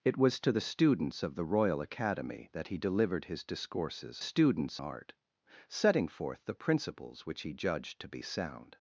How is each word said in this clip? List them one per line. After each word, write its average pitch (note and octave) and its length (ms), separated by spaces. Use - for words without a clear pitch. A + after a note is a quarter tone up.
It C3 140
was C3 220
to - 120
the G#2+ 120
students A2+ 600
of D2 120
the F2 80
Royal F2 380
Academy C2+ 720
that D#2+ 140
he F#2 100
delivered F#2 480
his E2 180
Discourses - 800
students E2+ 640
Art, C#2 380
setting E3+ 400
forth - 380
the G#2 80
principles - 720
which - 160
he D2+ 140
judged D#2+ 460
to - 80
be B1+ 120
sound. C2 560